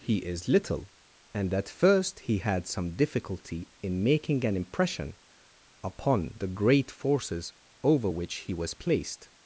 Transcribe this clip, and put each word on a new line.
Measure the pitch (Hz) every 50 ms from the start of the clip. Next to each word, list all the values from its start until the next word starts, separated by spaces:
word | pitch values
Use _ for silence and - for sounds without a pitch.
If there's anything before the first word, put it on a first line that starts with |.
| -
He | - 110
is | 95 - 87 90 85 -
little, | - 147 196 196 - 80 - 92 - _ _ _ _ _ _ _ _
and | - 104 98 90 95
at | 95 95 -
first | - - 175 190 202 190 185 - - -
he | - - 110
had | 95 87 110 95 90 87
some | - - - 90 87 85
difficulty | 101 143 - - 123 - - 98 85 - - 85 82 90 - _ _
in | - 95 92 92 98
making | 123 151 151 - - 147 131 117
an | 110 98
impression | 92 90 - - - 185 175 - - 76 78 92 _ _ _ - _ _ _ _ _ _ - _ -
upon | - 95 - - - 139 135 101 80 - - -
the | 101
great | 92 92 98 101 113 139 143 131 -
forces | - - - 135 143 131 - - 87 85 85 - - - _ _ - -
over | - 139 156 139 113
which | 95 82 87 87 - - - -
he | - 92
was | 82 85 85 -
placed. | - - 175 160 101 - - - - - - _ _ _